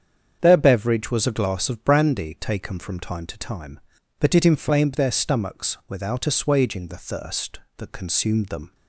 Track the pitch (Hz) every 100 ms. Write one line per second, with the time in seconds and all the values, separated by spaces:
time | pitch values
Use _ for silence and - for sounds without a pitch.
0 | _ _ _ _ 170 175 139 120 117 113
1 | - 117 123 110 98 95 - 120 - 143
2 | 156 113 80 - - 104 - 90 - 90
3 | - 87 82 - - 98 73 71 _ _
4 | _ _ 151 175 175 151 - 147 147 139
5 | 135 - - 131 98 - - - _ 98
6 | 98 120 - - - 143 123 95 85 87
7 | - 98 - - - - _ - 110 -
8 | 90 - 110 110 98 82 76 _